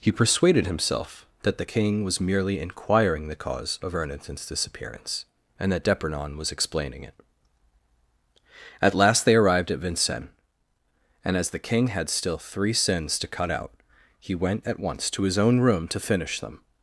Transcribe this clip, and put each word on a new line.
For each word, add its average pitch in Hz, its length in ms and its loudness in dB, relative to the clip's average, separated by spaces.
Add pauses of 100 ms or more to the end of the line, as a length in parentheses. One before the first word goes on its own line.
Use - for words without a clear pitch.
He 110 100 4
persuaded 139 540 4
himself - 600 -4 (160)
that - 160 0
the 87 60 -4
king 104 420 0
was 92 160 -2
merely 95 400 0
inquiring 90 640 2
the 76 80 -8
cause - 480 -6
of 92 80 -6
Ernanton's 73 560 -6
disappearance, - 800 -8 (340)
and 95 140 2
that 87 100 0
D'Epernon 73 540 0
was 76 160 -6
explaining 71 500 -4
it. - 120 -18 (1700)
At 95 140 4
last 101 300 6
they 117 100 8
arrived 90 360 4
at 71 80 -2
Vincennes, 85 500 -4 (960)
and 92 120 0
as 87 120 -2
the 82 100 -8
king 120 300 0
had 90 200 -4
still 85 280 -4
three 101 360 -2
sins 85 460 0
to - 80 -6
cut 87 240 -4
out, - 200 -6 (460)
he - 180 -4
went 92 300 0
at 117 140 -4
once - 320 -6
to - 120 -2
his 95 140 2
own 117 220 6
room 104 300 2
to - 100 -4
finish 90 400 -2
them. - 220 -12 (220)